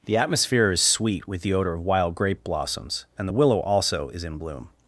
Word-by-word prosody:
The - - 0
atmosphere 115 -6 +3
is 90 -1 +2
sweet 105 -1 +3
with 95 -3 -8
the 100 - -1
odor 95 -3 -1
of 85 - -9
wild 90 -2 0
grape 95 +2 -3
blossoms, - - -5
and 100 -2 -5
the - - -4
willow 140 +6 +3
also 100 -1 0
is 85 -1 -10
in 80 -2 -10
bloom. 80 -2 -12
95 Hz, 220 wpm, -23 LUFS, 85-100 Hz, -, atmosphere